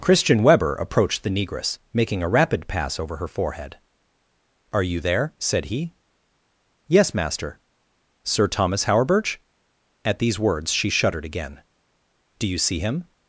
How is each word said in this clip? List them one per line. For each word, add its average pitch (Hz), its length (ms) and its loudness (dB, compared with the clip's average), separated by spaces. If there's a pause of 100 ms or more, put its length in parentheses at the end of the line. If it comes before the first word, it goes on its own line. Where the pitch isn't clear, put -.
Christian 160 400 4
Weber 107 340 6
approached - 460 0
the - 80 -4
negress, 95 480 -4 (160)
making 110 300 0
a 85 40 -2
rapid 127 400 2
pass 78 320 -4
over 80 180 -8
her 78 120 -8
forehead: 73 480 -6 (960)
"Are 104 100 2
you 87 200 -2
there?" 98 360 0
said 82 280 -2
he. 139 260 -6 (960)
"Yes, 180 260 4
master." 80 460 -4 (640)
"Sir 104 240 2
Thomas 95 360 0
Hawerburch?" 139 580 2 (640)
At 101 120 0
these 107 220 0
words 82 320 0
she - 160 -2
shuddered 78 380 0
again. 78 340 -10 (760)
"Do 107 100 -2
you 90 100 -2
see 82 220 -2
him?" 127 240 -4 (240)